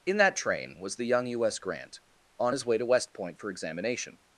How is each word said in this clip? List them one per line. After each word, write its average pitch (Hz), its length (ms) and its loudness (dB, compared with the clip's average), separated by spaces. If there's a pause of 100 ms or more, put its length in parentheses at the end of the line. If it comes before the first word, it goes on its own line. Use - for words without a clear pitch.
In 190 140 0
that 196 180 6
train 71 440 -4
was 95 160 -8
the 120 100 -4
young 123 220 2
U 117 180 0
S 107 140 0
Grant, 73 400 -8 (400)
on 123 160 2
his 123 120 -4
way 117 120 4
to 120 80 0
West 120 280 2
Point 87 240 -6
for 104 140 -8
examination. 90 680 -6 (200)